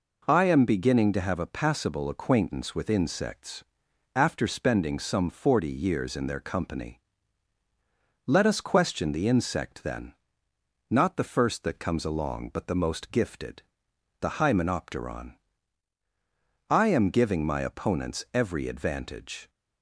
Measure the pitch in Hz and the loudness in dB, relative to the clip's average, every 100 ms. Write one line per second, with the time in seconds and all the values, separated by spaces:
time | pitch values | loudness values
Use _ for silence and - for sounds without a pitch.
0 | _ _ - 160 185 151 123 101 123 123 | _ _ 2 4 6 6 6 4 4 6
1 | 104 98 92 85 85 - 151 151 - 76 | 4 2 -2 -2 -4 -2 -2 0 -4 -4
2 | 71 71 - 123 90 67 - 82 - 104 | -6 -6 2 4 4 -2 -6 -6 0 0
3 | 80 - 60 - - - _ _ _ _ | 0 -2 -8 -10 -16 -16 _ _ _ _
4 | _ 131 156 - 113 - 131 110 78 71 | _ 0 0 2 -4 0 2 2 0 -4
5 | - 101 87 - 143 120 78 67 92 76 | -2 -2 -2 0 2 2 0 -4 -2 -2
6 | 65 71 67 71 - 95 80 67 58 60 | -4 -6 -6 -6 -6 -6 -6 -8 -12 -16
7 | _ _ _ _ _ _ _ _ _ _ | _ _ _ _ _ _ _ _ _ _
8 | _ _ - 160 208 208 - - 170 - | _ _ 2 4 4 2 2 2 2 -2
9 | 78 73 104 123 - - 67 - - 58 | -2 0 2 2 2 -4 -6 -8 -8 -8
10 | 62 _ _ _ _ _ _ _ _ 127 | -12 _ _ _ _ _ _ _ _ 0
11 | 180 - 127 - 120 - 82 - - 82 | 0 -2 -4 0 0 0 -6 -4 -4 -4
12 | 80 78 71 58 60 - - 90 82 80 | -2 -4 -4 -6 -8 -10 -4 0 0 -2
13 | - 117 104 - - - _ _ _ _ | -4 -2 -2 -6 -16 -16 _ _ _ _
14 | _ _ 85 - 151 104 85 87 - 69 | _ _ -6 0 2 2 0 -4 -6 -10
15 | 60 58 62 - _ _ _ _ _ _ | -8 -12 -14 -20 _ _ _ _ _ _
16 | _ _ _ _ _ _ _ 165 220 156 | _ _ _ _ _ _ _ 2 4 4
17 | 98 117 117 87 76 71 65 - - 80 | 4 4 2 2 0 -2 -4 -4 -2 -2
18 | 64 - - 123 110 82 64 65 90 69 | -4 -10 -6 -4 -2 -4 -6 -4 -4 -4
19 | 65 55 - - - _ _ _ | -8 -14 -14 -16 -18 _ _ _